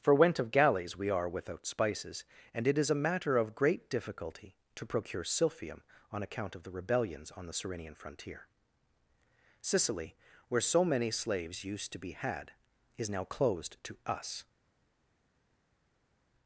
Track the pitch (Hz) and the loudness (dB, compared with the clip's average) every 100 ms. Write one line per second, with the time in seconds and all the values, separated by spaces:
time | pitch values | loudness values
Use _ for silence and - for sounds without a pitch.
0 | - 143 170 160 117 139 147 95 87 87 | 6 8 8 6 2 6 6 4 -2 -4
1 | 98 92 87 87 - 87 - - 110 98 | 0 0 0 -4 -6 -10 -8 0 0 0
2 | 87 - - - - 117 120 143 147 147 | -8 -12 -14 -20 -8 0 2 2 2 2
3 | 151 180 151 127 110 107 143 185 - 120 | 0 -2 2 2 2 2 2 2 -2 -4
4 | 107 - 85 - - _ _ - 117 117 | -4 -8 -8 -8 -18 _ _ -14 -2 -2
5 | - 98 80 - 160 - 80 - _ - | 0 -6 -2 2 2 2 -10 -10 _ -20
6 | _ 104 101 - 101 92 95 90 92 123 | _ -6 -4 -4 -6 -8 -10 -10 0 0
7 | 110 71 78 - 90 - 95 90 80 76 | 2 -4 -12 -12 -8 -6 -6 -6 -10 -12
8 | 78 73 - 80 - _ _ _ _ _ | -14 -12 -12 -12 -16 _ _ _ _ _
9 | _ _ _ _ _ _ - 190 - 95 | _ _ _ _ _ _ 0 2 2 -2
10 | 80 _ _ - _ 120 - 170 180 131 | -6 _ _ -20 _ 0 4 4 4 2
11 | 117 110 117 98 82 90 95 101 - 92 | 2 -2 0 -2 -2 -8 -6 -6 -8 -8
12 | 90 - 139 78 73 _ _ _ _ - | -10 -6 -4 -4 -10 _ _ _ _ -8
13 | 107 98 95 - 131 87 - - - - | -4 -2 -4 2 2 2 -6 -12 -14 -8
14 | - 101 - - - _ _ _ _ _ | -4 -4 -6 -10 -14 _ _ _ _ _
15 | _ _ _ _ _ _ _ _ _ _ | _ _ _ _ _ _ _ _ _ _
16 | _ _ _ _ | _ _ _ _